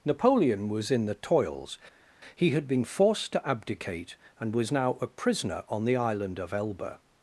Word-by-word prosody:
Napoleon 150 - +4
was 105 0 -3
in 120 -5 +2
the 105 - -2
toils; - - 0 0.6
he 175 -1 +3
had 155 -2 0
been 130 -2 +1
forced 205 - +2
to - - -2
abdicate 120 -6 -5 0.2
and 110 -1 -4
was 115 +2 0
now 130 -3 +1
a - - -2
prisoner 245 -5 -2
on 110 0 -3
the 125 +2 +3
island 100 -6 -2
of - - -8
Elba. 105 -1 -5
120 Hz, 175 wpm, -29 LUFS, 105-145 Hz, 0.6 s, Napoleon